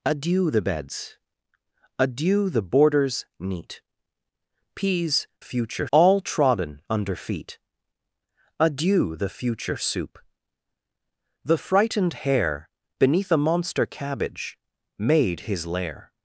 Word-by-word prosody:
Adieu 170 Hz, +4 st, +1 dB
the 110 Hz, -8 st, +1 dB
beds! 80 Hz, -7 st, -5 dB, 0.8 s
adieu 165 Hz, +11 st, +2 dB
the 115 Hz, -, 0 dB
borders 140 Hz, -, +3 dB
neat! 90 Hz, -1 st, -7 dB, 0.9 s
Peas, 175 Hz, -6 st, 0 dB
future, 120 Hz, -3 st, -4 dB
all 185 Hz, +6 st, +7 dB
trodden 110 Hz, -, 0 dB
under 100 Hz, -4 st, -2 dB
feet. -, -, -8 dB, 1.0 s
Adieu 160 Hz, -, +2 dB
the 100 Hz, -1 st, -2 dB
future 120 Hz, +1 st, -4 dB
soup! -, -, -3 dB, 1.3 s
The 165 Hz, +4 st, +3 dB
frightened 195 Hz, -1 st, +1 dB
hare 125 Hz, -, 0 dB, 0.3 s
Beneath 170 Hz, +7 st, +3 dB
a -, -, +6 dB
monster 165 Hz, +3 st, +1 dB
cabbage 140 Hz, -1 st, -6 dB, 0.4 s
made 120 Hz, -, +2 dB
his 90 Hz, -6 st, -4 dB
lair. 85 Hz, -4 st, -6 dB
140 Hz, 100 wpm, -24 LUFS, -, 1.3 s, all